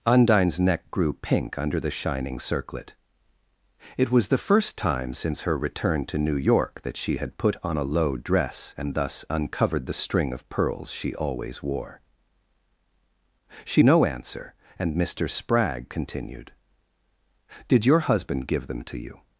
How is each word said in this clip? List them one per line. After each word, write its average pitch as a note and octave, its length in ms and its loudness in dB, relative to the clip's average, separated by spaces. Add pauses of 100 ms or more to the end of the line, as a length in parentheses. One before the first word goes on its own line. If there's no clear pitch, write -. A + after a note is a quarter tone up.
Undine's G#2+ 540 6
neck F2+ 300 2
grew D#2+ 240 0
pink C#2 460 -2
under D2+ 200 0
the D2 120 -2
shining C2 480 -4
circlet. - 560 -6 (1000)
It C3 120 2
was A#2 200 4
the B2+ 100 2
first - 360 2
time B1+ 380 -2
since D2+ 280 -2
her E2 160 0
return D2 500 -2
to - 100 -4
New D2+ 200 2
York D#2+ 440 0
that C2 160 -8
she - 200 -2
had C#2+ 200 -8
put G#2 260 0
on E2 140 -2
a D2 60 0
low C#2+ 340 0
dress D#2+ 600 -2
and C#2+ 180 -4
thus C#2+ 340 -4
uncovered D#2 560 0
the D#2+ 80 -6
string D2 400 0
of - 160 -12
pearls B1+ 400 -2
she - 240 -6
always B1+ 480 -6
wore. C#2 400 -6 (1600)
She - 200 4
no C#3+ 220 8
answer, - 480 -6 (260)
and E2 160 0
Mister E2+ 320 0
Spragg D#2 640 0
continued: B1 640 -6 (1160)
"Did A#2+ 180 6
your D#3 140 6
husband D#2 480 0
give C#2 200 -2
them A#1+ 160 -6
to - 140 -10
you?" A#1 220 -10 (200)